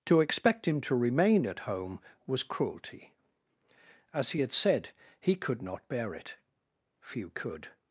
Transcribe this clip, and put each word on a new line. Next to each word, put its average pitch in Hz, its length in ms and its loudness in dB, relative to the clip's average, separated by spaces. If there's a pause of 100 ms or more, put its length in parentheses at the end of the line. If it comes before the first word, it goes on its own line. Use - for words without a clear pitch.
To 165 140 6
expect 220 480 2
him 151 140 0
to 135 140 0
remain 143 500 4
at 95 140 -4
home 92 400 -6 (280)
was 131 160 -2
cruelty. - 680 -6 (1000)
As 143 180 -2
he 160 100 0
had 131 140 0
said, - 380 0 (300)
he 185 140 2
could 135 260 -4
not 92 280 -10
bear 113 260 -4
it - 220 -14 (680)
few 95 240 -8
could. - 380 -8 (220)